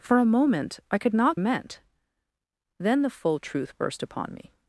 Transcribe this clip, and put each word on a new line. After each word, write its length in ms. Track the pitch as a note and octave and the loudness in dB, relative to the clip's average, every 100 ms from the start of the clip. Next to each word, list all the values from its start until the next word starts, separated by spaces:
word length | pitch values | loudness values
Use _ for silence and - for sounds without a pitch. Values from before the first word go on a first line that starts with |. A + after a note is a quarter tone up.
For 160 | - B3 | 2 2
a 80 | |
moment 540 | A#3 A#3 C#4+ E3+ - - _ | 4 4 2 2 -2 -10 _
I 80 | G3+ | -2
could 160 | B3 | 0
not 240 | A3 B3+ E4 | 2 0 0
meant; 440 | G3+ C4 - - _ _ _ _ _ _ _ _ _ _ | -2 -4 -6 -20 _ _ _ _ _ _ _ _ _ _
then 240 | F#3+ C4+ | 0 0
the 80 | C#4 | 0
full 280 | - E3 D3+ | -2 -2 -2
truth 380 | - C#3+ - - | -4 -6 -6 -4
burst 260 | - - | -6 -4
upon 320 | - - - | -10 -8 -10
me. 200 | - - _ | -12 -20 _